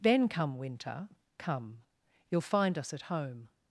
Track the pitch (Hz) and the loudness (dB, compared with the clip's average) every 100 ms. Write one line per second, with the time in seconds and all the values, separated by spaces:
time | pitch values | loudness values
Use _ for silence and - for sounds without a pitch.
0 | 220 262 247 - 151 127 131 123 123 117 | 6 6 4 2 -2 -2 -8 -8 -8 -8
1 | 202 - _ - - 135 113 113 _ _ | -10 -16 _ -8 -4 -2 -4 -14 _ _
2 | _ _ _ 170 - 202 196 165 127 147 | _ _ _ -2 2 4 4 2 -4 -8
3 | - 170 139 120 113 _ _ | -4 -4 -4 -8 -16 _ _